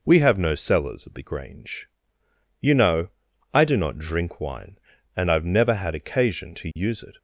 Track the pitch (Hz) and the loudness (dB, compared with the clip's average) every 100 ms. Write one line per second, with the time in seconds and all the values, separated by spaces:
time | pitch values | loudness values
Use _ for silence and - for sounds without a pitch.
0 | - 170 143 98 85 76 - 92 69 53 | 6 6 6 2 0 -2 2 0 0 -10
1 | - - 67 69 65 - - - - _ | -14 -16 -10 -10 -10 -18 -16 -16 -18 _
2 | _ _ _ _ _ _ 135 143 101 82 | _ _ _ _ _ _ 2 4 4 2
3 | 90 _ _ _ _ 135 156 120 78 - | -2 _ _ _ _ 2 2 2 0 -4
4 | 80 82 87 - 76 62 50 - _ _ | -4 -4 -4 -6 -10 -10 -16 -20 _ _
5 | _ - 90 80 85 101 117 104 90 78 | _ -4 2 2 2 2 2 0 -4 -6
6 | - 131 127 87 78 85 85 80 101 117 | -4 0 0 -2 -12 -12 -10 -4 -4 -4
7 | - - | -12 -20